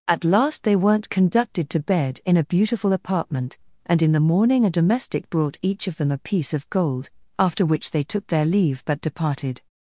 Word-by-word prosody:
At 170 Hz, 0 st, +1 dB
last 230 Hz, -, +3 dB
they 210 Hz, -2 st, +4 dB
weren't 210 Hz, +2 st, +2 dB
conducted 190 Hz, -3 st, +1 dB
to 160 Hz, -, -1 dB
bed 145 Hz, -5 st, -1 dB
in 180 Hz, -, +4 dB
a 165 Hz, -, +3 dB
beautiful 200 Hz, -, 0 dB
apartment; 165 Hz, -9 st, -3 dB, 0.3 s
and 170 Hz, -1 st, +2 dB
in 155 Hz, -1 st, +4 dB
the 155 Hz, -, +3 dB
morning 215 Hz, +11 st, +4 dB
a 200 Hz, -, +2 dB
domestic 180 Hz, +9 st, 0 dB
brought 155 Hz, -4 st, -2 dB
each 195 Hz, +2 st, -2 dB
of 170 Hz, -4 st, -5 dB
them 145 Hz, -4 st, -1 dB
a 140 Hz, -, -2 dB
piece 165 Hz, 0 st, -2 dB
of 145 Hz, -1 st, -4 dB
gold, 140 Hz, -8 st, -2 dB, 0.3 s
after 190 Hz, +1 st, +1 dB
which 155 Hz, -1 st, 0 dB
they 150 Hz, -2 st, 0 dB
took 200 Hz, +8 st, -5 dB
their 155 Hz, -3 st, +1 dB
leave 160 Hz, -6 st, +1 dB
but 150 Hz, -2 st, -2 dB
departed. 145 Hz, -5 st, -4 dB
170 Hz, 200 wpm, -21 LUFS, 150-195 Hz, 0.3 s, they